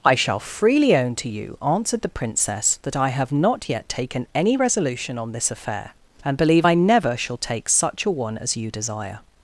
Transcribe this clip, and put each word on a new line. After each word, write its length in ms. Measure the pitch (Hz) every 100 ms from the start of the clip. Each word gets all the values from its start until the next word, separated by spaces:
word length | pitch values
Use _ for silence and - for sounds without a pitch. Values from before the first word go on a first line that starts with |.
"I 120 | -
shall 240 | 127 - 104
freely 560 | - - 220 285 285
own 180 | 151 123 117
to 120 | 120
you," 280 | 107 104 -
answered 380 | 139 175 226 226
the 80 | 185
Princess, 720 | - 117 - - 104 - -
"that 160 | - 143
I 120 | 131
have 220 | 131 127
not 380 | 143 190 262 -
yet 180 | 113 -
taken 380 | - 127 127 123
any 240 | 139 196 262
resolution 640 | 254 220 143 123 - 120
on 160 | 113
this 180 | 113 -
affair, 400 | 110 - 104 104 _ _ _
and 140 | 143 135
believe 300 | 160 165
I 100 | 170
never 400 | 170 185 233 143
shall 220 | 120 - 123
take 320 | - 117 -
such 360 | - 165 -
a 60 | 214
one 260 | 156 113 110
as 200 | - 120
you 140 | 110
desire." 500 | 107 107 107 98 101 - _